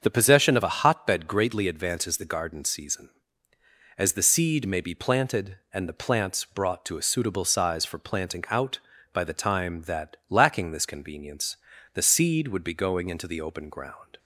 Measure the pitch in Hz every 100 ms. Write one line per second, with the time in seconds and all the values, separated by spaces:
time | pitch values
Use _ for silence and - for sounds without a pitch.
0 | 107 123 113 143 - 123 92 - 147 165
1 | - 90 80 101 113 107 95 78 90 85
2 | 92 80 80 82 82 80 71 - 73 -
3 | - _ _ _ _ _ _ _ - -
4 | 98 - - - 165 151 98 90 87 85
5 | - 127 131 113 98 95 _ 98 87 -
6 | - 113 95 - - - 92 90 - 80
7 | - - 113 95 90 - 87 82 - 80
8 | - 101 90 87 - 113 135 - _ -
9 | _ - 82 - 104 95 90 85 80 82
10 | 76 - _ 101 147 - 87 78 - 73
11 | 76 73 73 73 - - _ - - -
12 | - - 170 160 143 95 85 85 95 92
13 | 90 82 87 82 78 78 76 71 69 -
14 | - -